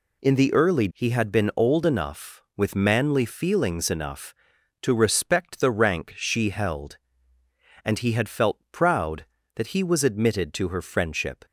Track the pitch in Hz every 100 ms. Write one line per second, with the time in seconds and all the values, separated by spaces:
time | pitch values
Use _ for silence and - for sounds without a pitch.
0 | _ _ 135 135 135 123 170 160 101 -
1 | 120 120 107 110 104 - 117 160 165 117
2 | 73 - - - _ - 101 98 101 110
3 | 147 139 113 - 170 202 113 85 - 82
4 | 73 69 - _ _ _ _ _ - 113
5 | 107 - - 175 _ - 135 107 110 85
6 | - - - 117 107 95 98 73 71 -
7 | _ _ _ _ _ _ _ - 110 107
8 | 120 113 107 - 110 - _ - 175 180
9 | 80 78 - _ _ - 113 190 185 170
10 | 135 101 113 101 80 - 92 90 - -
11 | 85 76 71 65 -